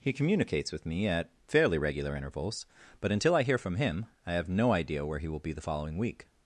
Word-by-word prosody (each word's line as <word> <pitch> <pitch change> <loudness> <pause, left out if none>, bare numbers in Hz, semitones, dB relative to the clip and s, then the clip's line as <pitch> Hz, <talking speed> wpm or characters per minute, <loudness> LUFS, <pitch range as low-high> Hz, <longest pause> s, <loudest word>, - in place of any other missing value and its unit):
He 135 - 0
communicates 145 - +1
with - - -8
me 85 +7 -1
at 85 -4 0 0.2
fairly 80 - +5
regular 75 -1 -2
intervals, 70 -1 -6 0.4
but 100 - 0
until 130 +12 +5
I - - +6
hear 135 -3 +3
from 95 -6 -4
him, 95 +8 0 0.2
I 85 - -4
have 85 +2 -1
no 115 +6 +4
idea 80 -5 -1
where 75 0 -4
he 80 - -6
will 80 -1 -5
be 80 0 -6
the 75 - -11
following 75 +1 -5
week." 115 +2 -4
85 Hz, 230 wpm, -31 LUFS, 75-110 Hz, 0.4 s, I